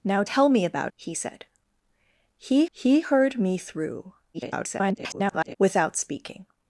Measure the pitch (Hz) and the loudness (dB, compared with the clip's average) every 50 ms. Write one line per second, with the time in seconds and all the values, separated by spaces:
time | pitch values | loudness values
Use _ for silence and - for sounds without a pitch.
0 | _ 196 196 196 202 - - 269 277 285 262 220 180 165 - 143 139 - _ _ | _ 0 0 0 0 0 2 4 4 6 4 4 2 0 -2 -4 -6 -6 _ _
1 | - 170 165 - - - - - - _ _ _ _ _ _ _ _ _ _ _ | -12 -10 -10 -8 -8 -10 -12 -12 -20 _ _ _ _ _ _ _ _ _ _ _
2 | _ _ _ _ _ _ _ _ - - 254 277 320 349 _ - - 254 269 311 | _ _ _ _ _ _ _ _ -4 0 2 2 2 2 _ -2 2 4 4 4
3 | 330 - 294 269 269 269 269 240 190 185 185 180 - - - 156 156 156 117 - | 4 4 4 4 4 2 2 0 0 0 0 -2 -6 -10 -8 -6 -6 -6 -6 -10
4 | - 185 _ _ _ _ _ - - - - - - - - - 196 196 196 - | -14 -16 _ _ _ _ _ -12 -10 -8 -6 -8 -8 -8 -4 -2 -2 -2 -2 -4
5 | - - - - 196 202 - 175 160 - - _ 196 185 - 190 160 156 - - | -6 -12 -6 -2 -4 -2 -2 -2 -6 -6 0 _ 2 2 4 2 0 0 -2 -8
6 | - - 147 - _ - - 190 190 _ _ _ _ | -8 -8 -10 -10 _ -16 -18 -18 -20 _ _ _ _